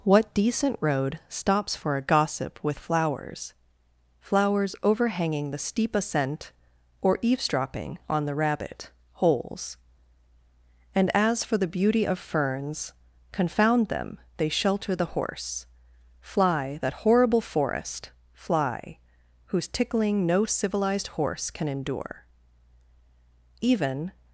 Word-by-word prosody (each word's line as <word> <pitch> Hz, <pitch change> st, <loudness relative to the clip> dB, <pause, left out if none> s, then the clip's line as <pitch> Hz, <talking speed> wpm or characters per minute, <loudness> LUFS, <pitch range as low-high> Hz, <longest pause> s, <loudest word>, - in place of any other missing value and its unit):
What 210 Hz, +2 st, +6 dB
decent 240 Hz, +5 st, +2 dB
road 140 Hz, 0 st, 0 dB
stops 200 Hz, +1 st, 0 dB
for 150 Hz, -2 st, -2 dB
a 135 Hz, -, -2 dB
gossip 150 Hz, +1 st, +1 dB
with 150 Hz, -1 st, -2 dB
flowers, 160 Hz, -5 st, -2 dB, 0.7 s
flowers 200 Hz, -1 st, +2 dB
overhanging 175 Hz, -, +1 dB
the 145 Hz, -, -6 dB
steep 225 Hz, -, -2 dB
ascent, 155 Hz, -8 st, -1 dB, 0.5 s
or 190 Hz, 0 st, +4 dB
eavesdropping 175 Hz, -, -1 dB
on 155 Hz, -1 st, 0 dB
the 145 Hz, 0 st, -3 dB
rabbit, 150 Hz, -, -3 dB, 0.2 s
holes? 60 Hz, -, 0 dB, 1.2 s
And 190 Hz, -2 st, +4 dB
as 225 Hz, +3 st, +3 dB
for 220 Hz, -, 0 dB
the 195 Hz, -2 st, 0 dB
beauty 205 Hz, +5 st, +2 dB
of 185 Hz, -, 0 dB
ferns, 145 Hz, -, -3 dB, 0.4 s
confound 215 Hz, +5 st, +3 dB
them, 210 Hz, -2 st, -6 dB, 0.2 s
they 155 Hz, -, +1 dB
shelter 195 Hz, +3 st, +1 dB
the 175 Hz, -2 st, -2 dB
horse, -, -, -4 dB, 0.6 s
fly, 150 Hz, -, +1 dB
that 130 Hz, -, -4 dB
horrible 235 Hz, +1 st, +6 dB
forest, 145 Hz, -, -3 dB, 0.2 s
fly, 60 Hz, 0 st, -2 dB, 0.5 s
whose 175 Hz, -, -1 dB
tickling 220 Hz, -5 st, +1 dB
no 180 Hz, +5 st, +3 dB
civilized 200 Hz, -2 st, 0 dB
horse 150 Hz, -4 st, -2 dB
can 160 Hz, -, -4 dB
endure. 135 Hz, -2 st, -6 dB, 1.4 s
Even 175 Hz, -, 0 dB
180 Hz, 115 wpm, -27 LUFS, 150-210 Hz, 1.4 s, What